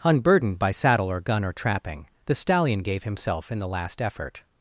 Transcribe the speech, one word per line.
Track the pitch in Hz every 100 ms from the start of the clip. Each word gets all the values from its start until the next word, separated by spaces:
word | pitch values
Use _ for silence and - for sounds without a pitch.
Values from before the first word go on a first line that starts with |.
Unburdened | 165 151 131 190 107 92
by | 98
saddle | 95 139 120 95
or | 90
gun | 92 107
or | 95
trapping, | - 117 101 - 73 78 _ -
the |
stallion | 143 - 180 156 101
gave | 92 95
himself | 117 101 - 82 -
in | 110
the | 95
last | 92 87 -
effort. | 110 - - - _ _